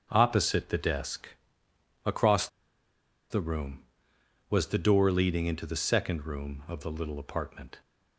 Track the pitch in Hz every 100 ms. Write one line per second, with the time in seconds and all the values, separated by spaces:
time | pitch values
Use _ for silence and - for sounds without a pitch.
0 | _ 107 120 104 - 90 - 85 85 71
1 | - - - - _ _ _ _ _ _
2 | 107 - 110 101 - _ _ _ _ _
3 | _ _ _ 107 80 80 69 69 _ _
4 | _ _ _ _ _ 101 82 104 85 98
5 | 98 92 92 85 82 82 76 80 - 110
6 | - 82 76 71 71 69 76 82 82 78
7 | 78 71 69 82 76 - 71 - _ _
8 | _